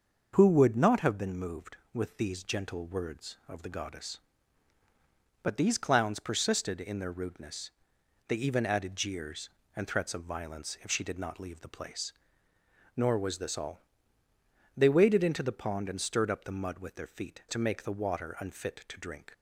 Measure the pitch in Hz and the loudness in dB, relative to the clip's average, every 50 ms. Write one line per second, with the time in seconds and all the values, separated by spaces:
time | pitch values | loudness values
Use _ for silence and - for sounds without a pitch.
0 | _ _ _ _ _ _ - - 196 196 170 147 135 120 110 117 151 220 247 - | _ _ _ _ _ _ 8 8 8 10 10 8 8 8 8 6 6 6 4 6
1 | 170 139 107 98 101 95 92 90 92 87 85 78 - - - - _ _ - 120 | 2 0 0 0 -4 -4 -4 -4 -6 -6 -6 -10 -12 -16 -20 -20 _ _ -4 -2
2 | 104 - - - 117 98 92 90 - - - 104 98 - - 87 85 85 92 95 | -2 -2 -2 -4 -2 -2 -2 -6 -6 -4 -4 -4 -4 -4 -6 -8 -8 -4 -4 -4
3 | 87 82 73 - - - - _ _ - 95 87 87 95 87 90 78 78 - - | -4 -4 -8 -12 -14 -16 -16 _ _ -16 -14 -12 -12 -8 -8 -8 -8 -8 -10 -12
4 | - - - - _ _ _ _ _ _ _ _ _ _ _ _ _ _ _ _ | -12 -12 -14 -14 _ _ _ _ _ _ _ _ _ _ _ _ _ _ _ _
5 | _ _ _ _ _ _ _ _ - - 107 - 156 220 233 - - - 135 120 | _ _ _ _ _ _ _ _ -4 -4 0 2 2 2 2 0 2 4 6 6
6 | 110 107 107 - _ - 113 - - - 220 - - - 92 87 90 101 104 101 | 6 4 -2 -4 _ -4 -2 0 2 2 0 0 0 -4 -6 -6 -6 -6 -4 -4
7 | 92 90 87 90 92 90 85 - 78 73 - - - - _ _ _ _ _ _ | -4 -4 -4 -4 -6 -6 -6 -12 -14 -12 -12 -12 -14 -14 _ _ _ _ _ _
8 | _ _ _ _ _ - 120 110 127 139 123 127 117 98 104 101 95 95 95 98 | _ _ _ _ _ -4 -4 -2 0 2 2 2 2 4 2 2 2 -2 -6 -4
9 | - 101 95 87 78 76 76 - - - _ _ _ _ _ - 101 - - 104 | -4 -4 -4 -6 -8 -8 -10 -12 -14 -16 _ _ _ _ _ -8 -6 -2 -2 -2
10 | 92 - - 87 85 85 85 85 85 78 78 78 73 - - - - - - - | -2 -2 -8 -8 -6 -6 -6 -6 -6 -8 -10 -10 -10 -10 -12 -12 -6 -6 -4 -4
11 | 104 101 90 90 92 82 - - 95 90 85 80 - 95 - - 85 - - - | -4 -6 -6 -6 -6 -8 -8 -10 -12 -12 -12 -14 -16 -18 -12 -12 -12 -10 -8 -10
12 | - - _ _ _ _ _ _ _ _ _ _ _ _ _ _ _ _ _ 123 | -10 -10 _ _ _ _ _ _ _ _ _ _ _ _ _ _ _ _ _ 0
13 | 120 123 120 107 98 95 90 - 90 78 - - 76 76 85 - _ _ _ _ | 2 2 2 2 0 -2 -4 -4 -6 -6 -4 -6 -6 -6 -8 -12 _ _ _ _
14 | _ _ _ _ _ _ _ _ _ _ _ _ _ _ _ 135 135 139 139 165 | _ _ _ _ _ _ _ _ _ _ _ _ _ _ _ 6 6 8 10 8
15 | 196 226 214 196 175 - 117 - 135 127 113 - - 110 101 101 101 95 92 95 | 8 8 6 4 4 2 0 0 -2 -4 -4 -2 -4 -4 -2 -2 -4 -4 -6 -6
16 | - - - 117 110 107 101 - - - 95 95 98 92 85 - 95 87 _ - | -6 -2 0 0 2 2 0 -4 -4 -8 -6 -4 -4 -6 -6 -8 -12 -12 _ -10
17 | 82 - _ - 101 87 _ - - - - 117 117 113 101 - - 107 101 101 | -12 -12 _ -10 -10 -10 _ -20 -12 -8 -4 -2 0 0 -2 -2 -6 -6 -6 -4
18 | 104 98 87 - 87 82 87 - 101 92 - - - 98 - - - - - 95 | -2 -2 -2 -4 -6 -10 -10 -10 -10 -10 -10 -6 -8 -8 -8 -8 -16 -16 -14 -12
19 | - 87 78 76 - - - _ | -10 -12 -12 -12 -16 -20 -20 _